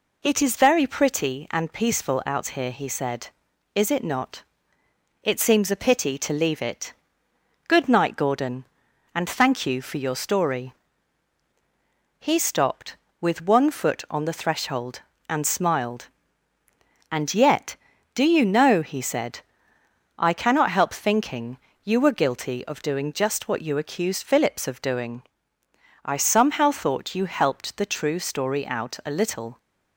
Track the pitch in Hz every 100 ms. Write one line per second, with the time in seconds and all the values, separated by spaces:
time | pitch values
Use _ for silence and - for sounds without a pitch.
0 | _ _ 285 285 277 - 269 330 269 -
1 | 277 - 135 131 - 165 165 - 233 -
2 | - 131 - 139 - 143 123 123 139 -
3 | 127 120 - _ _ _ _ 202 208 285
4 | 170 131 - - _ _ _ _ _ _
5 | _ _ - 196 - 220 202 202 - 247
6 | 143 135 - 151 160 151 120 - - _
7 | _ _ _ _ _ _ - 226 226 226
8 | 160 - 143 139 127 127 131 _ _ _
9 | _ 170 175 - 254 254 - 127 - 151
10 | 131 127 - 202 160 127 127 _ _ _
11 | _ _ _ _ _ _ _ _ _ _
12 | _ _ - 330 - - 139 - - -
13 | _ _ 170 165 170 233 294 - 156 -
14 | - 151 156 160 165 156 - 131 123 -
15 | _ _ - 160 147 - 175 156 120 120
16 | - _ _ _ _ _ _ _ _ _
17 | _ 156 151 196 277 - - - _ _
18 | _ - 302 339 208 214 277 190 151 135
19 | - 123 120 - _ _ _ _ _ _
20 | _ - 170 - 240 277 247 185 175 -
21 | 214 214 - 127 117 127 _ _ 202 233
22 | 294 233 147 123 - 123 - 147 - 139
23 | 143 - 208 - - 202 160 147 - -
24 | 175 190 - 269 - - - 127 135 123
25 | 117 120 _ _ _ _ _ _ _ _
26 | - 139 - 220 269 - 294 285 156 127
27 | - 180 190 - 143 - - - 202 -
28 | 151 170 - - 131 143 - 123 120 -
29 | 147 151 220 - 113 - _ _ _